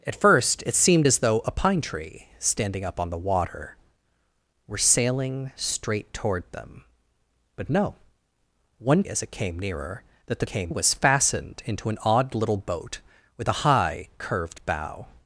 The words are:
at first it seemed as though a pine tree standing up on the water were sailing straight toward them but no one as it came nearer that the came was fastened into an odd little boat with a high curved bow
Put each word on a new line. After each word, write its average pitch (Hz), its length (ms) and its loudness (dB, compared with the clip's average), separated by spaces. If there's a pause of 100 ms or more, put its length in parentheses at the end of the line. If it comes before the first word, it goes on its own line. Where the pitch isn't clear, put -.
at - 140 -6
first 180 460 4
it 123 100 -2
seemed 165 320 6
as 131 140 4
though 110 260 2
a - 60 -2
pine 190 300 0
tree - 460 -10 (120)
standing 98 460 -2
up 87 140 -6
on 87 100 -2
the 85 80 -4
water 87 580 -2 (920)
were 104 100 -8
sailing 131 800 0
straight - 580 -4
toward 95 380 -2
them - 340 -16 (720)
but 104 140 -8
no 180 260 0 (840)
one 151 300 4
as - 160 -4
it - 80 -10
came 87 280 -4
nearer 87 440 -6 (220)
that - 160 -4
the - 40 2
came 87 280 -4
was 87 260 0
fastened - 720 2
into 113 240 -4
an 107 140 -2
odd 120 300 4
little 107 240 0
boat - 440 -8 (360)
with 113 120 -2
a - 140 -2
high 107 440 4 (100)
curved - 480 -6
bow 78 420 -6 (180)